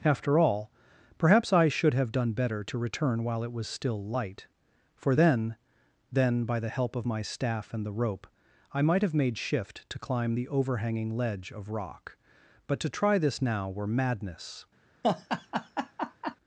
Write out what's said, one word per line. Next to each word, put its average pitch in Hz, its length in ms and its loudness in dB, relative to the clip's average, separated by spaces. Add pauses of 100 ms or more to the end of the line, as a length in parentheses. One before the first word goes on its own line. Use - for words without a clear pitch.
"After 143 360 2
all, 107 320 2 (480)
perhaps 196 340 6
I 165 140 6
should 147 260 4
have 123 180 2
done 120 200 0
better 110 320 -2
to - 140 -6
return 117 460 0
while 117 200 -2
it 120 100 -6
was 113 140 -6
still 110 360 -4
light, 104 440 -6 (480)
for 135 200 2
then 123 440 4 (540)
then, 120 340 2
by 117 140 0
the 110 120 -4
help 123 240 -2
of 120 140 -2
my 110 160 -2
staff 113 500 -4
and 110 120 -4
the 104 100 -6
rope, 107 340 -2 (440)
I 139 100 0
might 170 200 4
have 170 120 0
made 131 240 2
shift - 500 -6
to - 100 -10
climb 120 380 0
the 123 160 -2
overhanging 113 680 -2
ledge 110 360 -4
of 101 180 -10
rock, 101 480 -8 (500)
but 139 140 -2
to 156 80 -2
try 208 300 2
this 147 200 0
now 107 300 0
were 101 180 -4
madness. 110 800 -4 (1800)